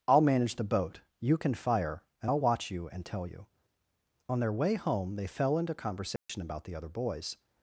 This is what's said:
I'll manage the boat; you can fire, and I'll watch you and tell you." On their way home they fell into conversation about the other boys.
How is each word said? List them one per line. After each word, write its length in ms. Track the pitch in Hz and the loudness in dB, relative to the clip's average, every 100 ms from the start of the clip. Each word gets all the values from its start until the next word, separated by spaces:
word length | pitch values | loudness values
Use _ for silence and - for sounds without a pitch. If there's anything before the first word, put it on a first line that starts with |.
| - | 8
I'll 140 | 139 | 6
manage 340 | 151 131 120 | 8 6 2
the 80 | - | 0
boat; 380 | 107 107 87 - _ _ | 2 2 0 -8 _ _
you 180 | 117 160 | 0 2
can 160 | 143 | 2
fire, 500 | 117 - 110 80 78 _ _ | 0 2 2 0 -4 _ _
and 100 | 110 | -2
I'll 100 | 147 | 2
watch 340 | 131 117 - | 2 2 -2
you 160 | 90 85 | -6 -6
and 160 | 92 | -10
tell 220 | - 101 | -6 -6
you." 220 | 87 85 - _ _ _ _ _ _ _ - | -6 -10 -18 _ _ _ _ _ _ _ -4
On 120 | 123 | -2
their 120 | 113 | 0
way 220 | 107 165 | 0 0
home 420 | 220 170 107 92 101 | 0 0 0 0 -4
they 120 | 98 | -6
fell 280 | - 135 156 | 0 0 2
into 200 | 170 156 | -2 -4
conversation 680 | 110 95 95 - - - | -6 -4 -6 -8 -8 -8
about 220 | 82 78 | -6 -8
the 100 | - | -6
other 160 | 82 80 | -8 -8
boys. 480 | 95 123 78 - - _ _ | -4 -4 -4 -8 -12 _ _